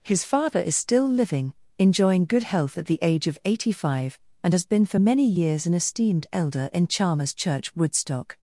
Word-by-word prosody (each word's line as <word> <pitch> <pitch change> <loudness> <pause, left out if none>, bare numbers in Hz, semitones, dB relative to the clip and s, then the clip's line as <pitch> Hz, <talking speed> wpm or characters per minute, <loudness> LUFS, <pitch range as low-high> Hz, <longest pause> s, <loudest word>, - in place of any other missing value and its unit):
His 195 -5 0
father 290 +2 0
is 155 - 0
still 250 +3 +2
living, 160 - -1 0.2
enjoying 190 -1 +4
good 240 +7 +1
health 170 - -3
at 165 - -7
the 165 -1 0
age 165 -1 +1
of 155 -3 -2
eighty 220 +2 0
five, 135 -6 -4 0.3
and 175 - +2
has 180 -1 +2
been 210 +2 +3
for 200 0 -2
many 240 +8 +4
years 170 -7 0
an 170 - +2
esteemed 175 -1 0
elder 140 -5 -3
in 175 -1 +1
Chalmers 160 -9 0
Church, 160 -2 -4
Woodstock. 150 -5 -2
175 Hz, 190 wpm, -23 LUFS, 155-210 Hz, 0.3 s, enjoying